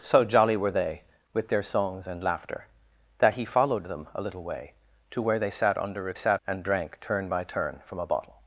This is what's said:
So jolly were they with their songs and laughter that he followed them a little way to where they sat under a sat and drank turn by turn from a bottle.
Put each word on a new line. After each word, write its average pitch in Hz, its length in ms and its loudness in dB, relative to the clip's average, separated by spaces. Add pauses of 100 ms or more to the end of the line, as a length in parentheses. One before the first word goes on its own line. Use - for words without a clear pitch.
So 131 240 6
jolly 110 320 6
were 98 140 0
they 87 320 -2 (300)
with - 160 -2
their 104 120 2
songs 95 460 -2
and 87 160 -8
laughter - 420 -4 (540)
that 107 160 6
he 123 100 -4
followed 123 400 2
them 78 300 -10
a - 60 -6
little 92 220 -8
way 73 300 -8 (380)
to 123 100 -4
where 110 160 2
they 104 140 -2
sat 101 260 2
under 92 320 -4
a 92 60 -8
sat 101 300 2
and 95 160 -4
drank 92 380 -2
turn 98 300 -4
by 90 140 -2
turn 73 400 -4
from 95 140 -12
a 87 80 -4
bottle. - 280 -4 (120)